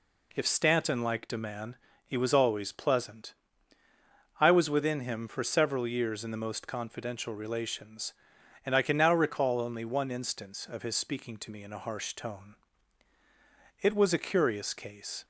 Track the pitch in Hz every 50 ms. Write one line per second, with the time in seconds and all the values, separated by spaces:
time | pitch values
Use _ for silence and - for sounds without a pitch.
0 | _ _ _ _ _ _ - - - - - - - 156 160 165 - - 139 120
1 | 117 117 117 110 - - 127 113 110 107 104 104 107 117 127 _ _ _ _ _
2 | _ _ 139 123 127 120 147 139 131 120 107 104 101 - - - - 147 135 123
3 | 117 - 107 113 - - _ _ _ _ _ _ _ _ _ _ _ _ _ _
4 | _ _ _ _ _ _ _ - 151 165 180 180 156 139 147 147 139 156 156 143
5 | 123 123 117 110 117 110 - - 123 - - 165 156 143 139 127 120 120 120 123
6 | 120 113 107 104 113 113 113 110 110 110 107 - - - - 123 117 113 - 120
7 | 113 123 123 110 - 120 110 104 107 110 117 117 117 110 - - 107 107 110 107
8 | - - - _ _ _ _ _ - - - - _ 139 131 135 131 - 147 151
9 | 156 165 175 165 160 - - - 139 131 123 120 120 120 120 113 113 113 120 139
10 | 135 135 123 123 127 - - - 104 98 98 - - - 139 107 - 120 107 -
11 | - - 147 123 - 113 110 101 - - 107 104 101 101 104 98 - 120 110 101
12 | - - - - - 117 104 95 98 104 104 _ _ _ _ _ _ _ _ _
13 | _ _ _ _ _ _ _ _ _ _ _ _ - - _ _ - - - 202
14 | 202 185 170 - - - - 185 156 127 107 104 101 - - - - 104 104 101
15 | 98 - - - -